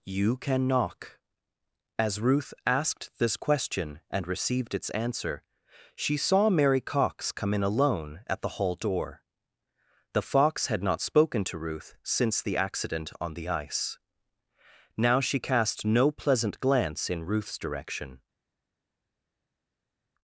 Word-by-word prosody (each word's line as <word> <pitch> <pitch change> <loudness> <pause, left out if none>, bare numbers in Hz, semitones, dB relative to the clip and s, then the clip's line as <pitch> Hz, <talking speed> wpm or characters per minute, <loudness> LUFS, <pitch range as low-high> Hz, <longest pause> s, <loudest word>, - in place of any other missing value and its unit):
You 100 +5 0
can 130 0 0
knock." 130 -2 -1 0.8
As 105 -2 +1
Ruth 130 +5 +2
asked 135 +5 +1
this 115 -2 +2
question 95 - -1
and 95 -3 -3
received 125 +6 -1
its 100 - -2
answer 115 +3 -3 0.5
she 150 - 0
saw 195 +8 +4
Mary 140 -8 +4
Cox - - 0
come 100 0 -2
in 100 -1 0
alone 100 - +1
at - - -3
the - - -5
hall 95 -3 0
door. 95 0 -3 0.9
The - - +3
Fox 145 +3 +3
had 110 -8 -1
not 95 -2 0
spoken 150 -9 +4
to 90 - -4
Ruth 80 -1 -8
since 115 -3 +1
the - - -2
accident 80 -1 -2
on 85 -2 -5
the 85 0 -8
ice. 75 -5 -2 1.0
Now 120 +3 +5
she 135 +1 +1
cast 115 -5 +1
no 120 +6 +5
pleasant 130 -8 0
glance 130 - +1
in 85 -2 -3
Ruth's 105 +4 -3
direction. 65 -2 -7
110 Hz, 135 wpm, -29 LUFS, 90-130 Hz, 1.0 s, Now